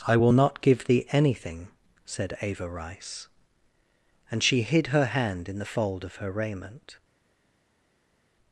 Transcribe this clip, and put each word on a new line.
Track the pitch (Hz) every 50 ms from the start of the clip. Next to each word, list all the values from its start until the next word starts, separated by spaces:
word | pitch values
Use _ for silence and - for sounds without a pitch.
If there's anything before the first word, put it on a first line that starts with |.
| -
I | - 117
will | 113 117 120
not | 120 127 139 143 - -
give | - 139 127 120 -
thee | - 123 123 127 -
anything," | - 143 151 143 110 - - 87 82 85 87 - _ _ _ _ _ _ _
said | - - - 101 90 - - -
Ava | 104 95 - 92 85
rice, | 87 87 80 82 90 - - - - - - _ _ _ _ _ _ _ _ _ _ _ _ _ _ _ _ _ _ _ _ _
and | 120 110 -
she | - 139 123
hid | 110 107 147 165 151 131 135
her | 151 135
hand | 113 101 135 123 107 95 90 87 90
in | 95
the | 104 101 -
fold | - - 110 98 95 90 90
of | 90 -
her | - 107 98
raiment. | 92 107 110 110 104 90 90 95 113 151 _ - - _ _ _ _ _ _ _ _ _ _ _ _ _ _ _ _ _ _ _ _ _ _ _ _ _ _ _ _ _ _ _